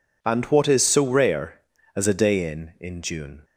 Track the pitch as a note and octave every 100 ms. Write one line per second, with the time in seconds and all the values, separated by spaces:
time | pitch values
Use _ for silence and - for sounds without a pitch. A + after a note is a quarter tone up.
0 | _ _ A2+ A#2 A#2 D3 C#3+ C3 - D3
1 | C3+ C3 A#2+ D2+ C#2+ - _ _ _ -
2 | G2+ F#2+ G#2+ G2+ E2 D2+ D#2+ _ F2+ F2
3 | E2 E2 C#2+ D2 D2+